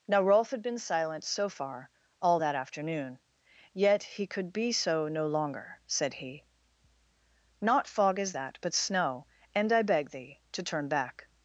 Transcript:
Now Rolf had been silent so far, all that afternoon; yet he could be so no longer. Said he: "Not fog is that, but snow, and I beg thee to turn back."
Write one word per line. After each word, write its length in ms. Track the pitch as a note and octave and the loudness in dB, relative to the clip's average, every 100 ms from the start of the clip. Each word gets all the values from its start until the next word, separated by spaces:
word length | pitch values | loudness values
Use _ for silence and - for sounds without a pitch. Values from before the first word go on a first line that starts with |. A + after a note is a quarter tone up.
| - | 4
Now 160 | G3+ | 4
Rolf 280 | F#3+ G#3 A3+ | 6 6 4
had 100 | B3 | -4
been 160 | A#3+ A#3+ | -4 -6
silent 480 | - E3 D#3+ D#3 - | -2 -2 0 -4 -6
so 240 | - G3+ | -4 -4
far, 400 | - C3+ B2+ C3 _ _ _ | -4 -8 -8 -16 _ _ _
all 180 | F3+ E3+ | 4 4
that 160 | D3+ | 2
afternoon; 640 | C#3+ C3 - D#3 D#3+ C3+ C3 _ _ _ - - | 0 -4 -6 -4 -4 -6 -10 _ _ _ -20 -14
yet 300 | F#3 G3+ G#3 | 2 4 4
he 240 | - - G3 | 0 -6 -4
could 240 | - F3+ | -4 -4
be 180 | G#3+ A#3 | -2 0
so 380 | A#3 F3 D#3+ D3+ | 0 0 0 0
no 180 | D#3 D#3 | 0 0
longer. 540 | D3+ D3 C3 - - - | 0 -2 -4 -12 -20 -6
Said 260 | - C#3 | -2 -2
he: 300 | - B2+ C#3+ _ _ _ _ _ _ _ _ _ _ _ _ | -4 -12 -14 _ _ _ _ _ _ _ _ _ _ _ _
"Not 280 | G#3 C4+ - | 2 2 2
fog 320 | - G3 F#3+ | 2 2 2
is 140 | G3 | -4
that, 260 | F3+ C3 - | -4 -6 -6
but 140 | F3 | -4
snow, 520 | - - F#3+ D3+ B2+ - _ _ | -2 0 0 0 -4 -12 _ _
and 180 | G#3 G#3+ | -2 2
I 100 | A3+ | 2
beg 280 | G#3 E3 C#3+ | 4 2 0
thee 320 | C3+ C3 C#3+ _ | -10 -14 -20 _
to 100 | - | -8
turn 280 | F3 D#3+ C#3+ | -4 -4 0
back." 380 | D3 B2 - - _ | -2 -2 -8 -20 _